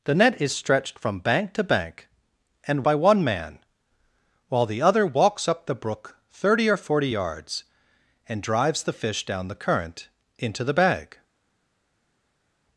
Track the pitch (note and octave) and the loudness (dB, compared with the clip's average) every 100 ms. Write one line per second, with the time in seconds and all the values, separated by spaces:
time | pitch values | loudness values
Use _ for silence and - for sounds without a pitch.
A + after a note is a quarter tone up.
0 | - D3+ B3 - C#3+ - - C3+ - - | 0 4 4 2 -4 -2 2 2 0 -6
1 | A2+ G2 A#2 C#3 G3+ - F#3 A2+ E2 - | -6 -2 0 0 0 -4 0 0 0 -12
2 | - _ _ _ _ _ - C#3+ D3+ D3+ | -20 _ _ _ _ _ -4 0 2 4
3 | F3+ G#3+ C#3+ F#2 D2+ C#2+ _ _ _ _ | 4 4 2 -2 -6 -14 _ _ _ _
4 | _ _ _ _ _ B2 A2+ G#2+ E3 G#3+ | _ _ _ _ _ 0 0 2 2 4
5 | G3 C3 G3 - - E3 - B2 A2+ G#2+ | 0 4 2 2 -4 -4 -6 -6 -6 -8
6 | - - _ - F#3+ A3 A3 G3 - D3+ | -12 -20 _ -4 0 2 2 0 0 0
7 | C#3 G#2+ F2+ D#2 D#2+ - - _ _ _ | 0 -2 -4 -6 -10 -12 -12 _ _ _
8 | _ _ - A2 G2 A2+ C#3+ D3 - - | _ _ -10 -8 -2 0 0 0 -6 -4
9 | A2+ G#2 - F#2+ F#2 G#2 - C3+ E2 - | -4 -4 -6 -6 -6 -6 -2 -2 -2 -12
10 | - _ _ _ A#2+ - B2 D#3+ F#3 F2+ | -20 _ _ _ -8 -4 -2 2 2 0
11 | D2+ - _ _ _ _ _ _ _ _ | -8 -20 _ _ _ _ _ _ _ _
12 | _ _ _ _ _ _ _ | _ _ _ _ _ _ _